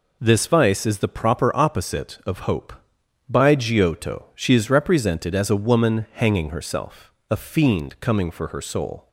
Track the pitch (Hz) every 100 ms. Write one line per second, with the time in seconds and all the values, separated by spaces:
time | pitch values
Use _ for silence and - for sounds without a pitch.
0 | _ _ 113 113 - 165 113 98 113 101
1 | 104 - 113 113 123 123 151 - - 80
2 | - - - 90 - 82 - - _ _
3 | _ _ - 123 139 147 117 113 90 78
4 | 73 57 - - - 123 110 139 147 170
5 | 107 82 90 95 101 101 107 120 113 110
6 | 107 - 113 101 76 82 - 71 50 -
7 | - _ _ 107 - - 143 95 69 -
8 | - 104 87 - 80 69 - 98 73 85
9 | _